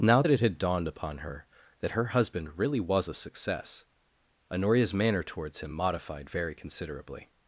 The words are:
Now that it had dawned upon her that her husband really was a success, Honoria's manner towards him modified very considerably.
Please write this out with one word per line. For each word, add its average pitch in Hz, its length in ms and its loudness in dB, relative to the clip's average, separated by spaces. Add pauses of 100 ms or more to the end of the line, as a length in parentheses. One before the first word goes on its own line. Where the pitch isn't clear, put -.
Now 117 200 8
that 147 120 4
it 135 100 6
had 107 180 2
dawned 90 300 0
upon 76 300 -6
her 73 280 -10 (340)
that 85 120 -2
her 117 140 0
husband 90 520 0
really 131 220 0
was 92 280 2
a 78 60 -6
success, - 720 -6 (640)
Honoria's 107 400 2
manner 98 300 2
towards - 400 -8
him 78 120 -8
modified 82 600 -4
very 82 240 -4
considerably. 71 720 -10 (200)